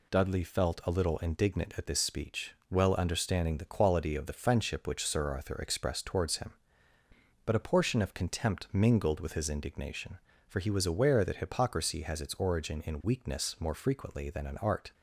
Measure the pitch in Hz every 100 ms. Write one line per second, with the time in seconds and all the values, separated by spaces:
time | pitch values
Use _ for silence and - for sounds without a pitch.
0 | _ 95 95 92 85 - 90 85 - 87
1 | 87 78 87 80 104 87 78 - - 78
2 | - 71 73 - - - _ 92 95 95
3 | 90 85 - 92 82 78 - - 101 85
4 | 78 71 73 - - 120 - - - 69
5 | - 80 73 67 - - - - 71 -
6 | - - 85 - - - _ _ _ _
7 | _ - _ _ - 110 - 180 165 120
8 | 95 - 87 - 113 87 - 98 110 113
9 | 78 78 78 82 78 73 71 - 69 -
10 | - - _ _ _ 101 107 98 92 82
11 | 143 127 90 - 82 - 127 82 - 78
12 | 76 78 71 - 95 85 76 78 82 76
13 | 98 131 - 67 - - 80 78 135 135
14 | - 71 71 71 71 65 107 90 - _